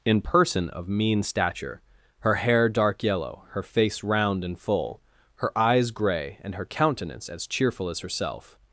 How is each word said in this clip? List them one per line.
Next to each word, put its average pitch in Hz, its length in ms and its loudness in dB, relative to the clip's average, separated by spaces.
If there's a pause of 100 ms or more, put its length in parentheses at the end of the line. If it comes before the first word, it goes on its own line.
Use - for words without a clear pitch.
In 110 160 4
person 127 480 2
of 87 180 -10
mean 107 360 2
stature, - 580 -4 (400)
her 110 140 2
hair 117 340 4
dark 107 340 0
yellow, 92 480 -2
her 98 100 -4
face 110 420 0
round 104 400 2
and 87 160 -6
full, 78 420 -2 (340)
her - 220 -4
eyes 117 340 4
gray, 87 520 -2
and 95 120 -6
her 92 100 -6
countenance 113 640 -2
as - 200 -10
cheerful 110 420 0
as 82 100 -6
herself. - 600 -8 (140)